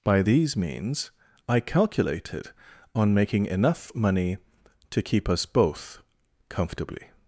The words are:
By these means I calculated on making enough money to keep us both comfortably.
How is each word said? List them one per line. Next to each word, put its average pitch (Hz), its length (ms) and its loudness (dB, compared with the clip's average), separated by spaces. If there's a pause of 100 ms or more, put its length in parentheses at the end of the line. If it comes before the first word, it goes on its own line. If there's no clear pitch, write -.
By 98 200 4
these 135 340 2
means 90 560 -6 (380)
I 120 100 2
calculated 98 920 -2 (440)
on 104 180 4
making 101 340 2
enough 117 480 -2
money 95 420 0 (540)
to 107 120 -2
keep - 260 0
us 87 160 0
both - 560 -2 (460)
comfortably. - 640 -8 (180)